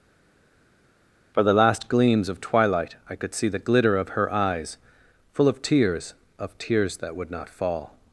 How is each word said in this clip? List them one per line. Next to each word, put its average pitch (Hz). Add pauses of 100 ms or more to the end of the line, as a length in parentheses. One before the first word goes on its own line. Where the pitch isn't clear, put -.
(1300)
For 110
the 101
last 107
gleams 117
of 90
twilight 101 (160)
I 90
could -
see -
the 95
glitter 117
of 95
her 101
eyes, 95 (540)
full 143
of -
tears 104 (240)
of -
tears 104
that 85
would 87
not 82
fall. 85 (200)